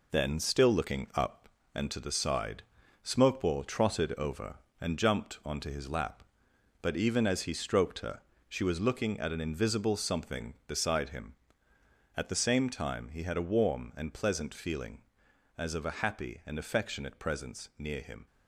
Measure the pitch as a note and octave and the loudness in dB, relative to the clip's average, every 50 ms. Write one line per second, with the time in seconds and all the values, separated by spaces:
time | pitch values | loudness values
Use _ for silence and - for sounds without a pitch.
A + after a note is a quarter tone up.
0 | _ _ - D2+ C2+ C#2 D2+ D#2+ - - - - C3 B2 A2+ E2 D2+ - C#2+ C2+ | _ _ 0 0 2 2 0 -2 -2 0 6 6 6 8 8 4 2 0 -4 -4
1 | B1 - - - C2 - - _ _ - _ _ _ _ _ - C#2+ C#2+ - - | -4 -2 0 0 0 0 -4 _ _ -20 _ _ _ _ _ -4 -4 -4 -4 -6
2 | - C#2+ - - - D#2+ C#2 B1 G#1+ G#1+ G#1+ - - _ _ - _ _ _ _ | -6 -4 -4 -2 0 0 0 0 -2 -4 -10 -12 -16 _ _ -20 _ _ _ _
3 | _ - - A#2+ B2+ C3+ C3 C3 - E2+ D2 C#2 C2+ - - - A2 G#2+ - - | _ -2 6 6 6 6 6 4 2 2 2 2 -2 -6 2 2 2 2 4 2
4 | E2 D2 - - D2 D2 C2 - G#1 G1+ - - _ _ _ _ - E2+ D#2+ D#2 | 0 0 0 -2 -2 -4 -4 -6 -10 -10 -10 -14 _ _ _ _ -2 -2 0 4
5 | A2 A2 G#2 G2+ - - - - _ D2+ D2+ C#2+ C2+ D2 C#2 C#2+ C2+ C2+ D2+ D#2+ | 4 4 4 4 0 -6 -14 -10 _ -6 -6 -6 -6 -6 -6 -6 -6 -4 -2 -2
6 | C#2+ - - - - _ _ _ _ _ _ _ _ _ _ _ - F2 D#2 E2 | -2 -4 -6 -14 -20 _ _ _ _ _ _ _ _ _ _ _ -2 0 2 4
7 | G#2+ A#2 A2+ A#2+ A2+ G2+ F#2 - - F#2 D#2+ - - - - G2+ F2 - - - | 2 4 4 4 4 4 2 0 -2 -4 -4 -6 -2 4 4 4 4 4 0 -8
8 | - A1+ - - _ _ _ _ _ _ - - G2+ F#2 E2+ E2 G2+ B2 B2 - | -8 -8 -8 -10 _ _ _ _ _ _ -4 0 0 2 2 2 2 0 0 2
9 | A#2+ G#2+ G#2 - - E2 E2 D#2+ D#2+ D#2+ D#2 D#2 A2 A2+ G#2+ A2+ G2+ A2 G#2 - | -2 -2 -2 -2 -2 -2 -2 -2 -2 -2 0 2 2 2 2 2 2 0 0 0
10 | - - F#2 E2+ - - - B1 A1+ A#1 - - _ - D2 - - E2+ E2 D#2+ | 0 -2 -2 -2 -2 -4 -6 -6 -6 -10 -14 -16 _ -6 -4 -2 0 2 2 2
11 | C#2 C2 - B1+ G#1+ A1 - _ _ _ _ _ _ _ _ _ _ _ _ _ | 0 -2 -6 -10 -10 -12 -18 _ _ _ _ _ _ _ _ _ _ _ _ _
12 | _ _ _ - - - F#2 - - A#2+ B2 C3 C3 B2 B2 - D#2+ C#2 B1+ A#1+ | _ _ _ -6 -4 -2 -2 0 2 4 4 4 4 0 -2 -2 -2 -2 -2 -4
13 | A#1 B1 D2 E2 D#2+ F2+ E2+ E2+ F2 E2+ G#2 A#2 A2 F2+ C#2 B1+ B1 A#1 - - | -6 -8 -8 -6 -4 -2 0 0 0 2 4 4 4 4 2 -2 -6 -10 -8 -8
14 | D#2 D#2 - - - G#2+ F#2 E2 D#2 C#2 - - - F2+ D#2 C#2 B1 G#1+ G1+ - | -8 -8 -6 -2 0 0 0 0 -4 -8 -8 -6 -4 -4 -2 -2 -4 -8 -12 -16
15 | _ _ _ _ _ _ _ _ _ _ _ - E2 E2 D#2+ E2 D2+ E2 - - | _ _ _ _ _ _ _ _ _ _ _ -6 -4 -4 -2 -2 -4 -4 -4 -2
16 | - G#2+ - - D#2 A#1+ A1+ - _ D2+ D2+ D#2 D#2+ - - A2+ G#2 - - - | -2 -2 -2 -4 -8 -8 -8 -12 _ -8 -6 -6 -6 0 -2 -2 0 -2 -8 -8
17 | C#2 C2+ - _ - D#2+ D2+ C#2 C#2 B1 A1 - - - _ - D2+ D2+ D2 C2+ | -8 -8 -10 _ -4 -4 -2 -2 -6 -12 -12 -14 -16 -16 _ -8 -6 -6 -6 -6
18 | - - A1+ - - _ _ _ _ | -8 -10 -14 -16 -16 _ _ _ _